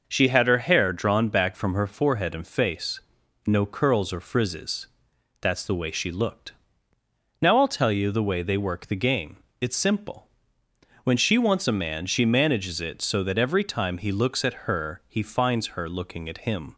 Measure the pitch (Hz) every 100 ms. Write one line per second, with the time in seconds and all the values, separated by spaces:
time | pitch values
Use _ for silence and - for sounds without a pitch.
0 | _ - 131 127 120 123 117 175 95 87
1 | 104 104 113 101 92 - 101 92 101 -
2 | 147 117 87 80 80 - 101 80 - -
3 | _ _ _ _ - 104 101 - 143 113
4 | 92 90 - 123 104 82 65 - - _
5 | _ _ _ _ 95 87 - 90 80 -
6 | 90 87 110 - - _ _ _ _ _
7 | _ _ _ _ 165 233 277 - 120 101
8 | 101 107 104 87 87 101 98 85 - 98
9 | 123 123 76 - _ _ 123 - 196 208
10 | 208 - _ _ _ _ _ _ _ _
11 | - 123 - 226 226 190 - 104 82 78
12 | 92 - 113 123 156 117 95 80 82 -
13 | - 104 95 95 127 185 202 - 95 90
14 | 104 98 127 - 127 - - 90 78 78
15 | _ 113 101 - 127 120 - - 82 90
16 | 87 85 80 80 - 98 69